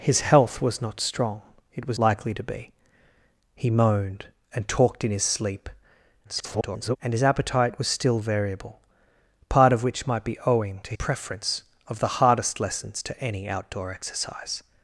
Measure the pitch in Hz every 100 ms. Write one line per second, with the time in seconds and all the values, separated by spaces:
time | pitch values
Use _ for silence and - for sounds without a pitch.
0 | - 131 - 147 117 - 127 - 113 -
1 | - - 113 104 - _ _ - 117 117
2 | 110 104 117 101 - 98 - _ _ _
3 | _ _ _ _ _ _ 123 113 113 104
4 | 98 95 - _ _ - 101 - 123 -
5 | 117 101 - - 107 98 - - _ _
6 | _ _ - - - 110 113 95 - 127
7 | 120 113 135 135 - 131 120 - 120 -
8 | 131 113 110 104 101 95 104 - _ _
9 | _ _ _ _ _ 139 131 120 123 -
10 | 135 117 117 113 - 117 101 98 - 110
11 | - 131 - 98 - - _ _ - 113
12 | 113 - 127 117 - - 101 - 104 -
13 | - - 127 101 98 95 - 104 92 92
14 | - - - - - - _ _